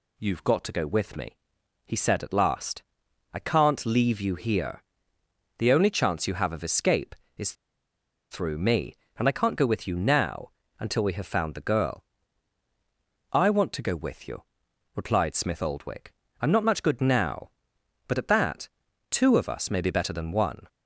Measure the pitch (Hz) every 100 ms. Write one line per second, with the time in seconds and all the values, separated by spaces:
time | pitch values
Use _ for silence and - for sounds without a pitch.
0 | _ _ 104 90 - 110 - - 78 104
1 | 98 73 57 _ _ _ _ _ _ 113
2 | - 95 - 98 90 67 - - _ _
3 | _ _ _ - - 160 151 143 113 117
4 | 120 104 98 87 113 101 71 - _ _
5 | _ _ _ _ _ - 117 143 202 -
6 | 107 82 - 90 90 80 85 - 185 113
7 | - - _ - 104 - _ _ _ _
8 | _ _ _ - 85 76 98 113 64 _
9 | _ - 127 - 226 - 131 110 - 87
10 | 104 143 85 50 - _ _ _ 107 -
11 | 101 90 95 95 80 73 - 107 80 -
12 | _ _ _ _ _ _ _ _ _ _
13 | _ _ _ 135 190 208 180 - - 85
14 | 76 - - 55 _ _ _ _ _ -
15 | - 107 80 - 87 82 82 71 - -
16 | - _ _ _ 139 214 220 202 - 131
17 | 135 123 82 - - _ _ _ _ _
18 | - 127 - 214 95 - - _ _ _
19 | _ - 269 196 - 58 - 92 90 90
20 | - 82 80 98 92 - - _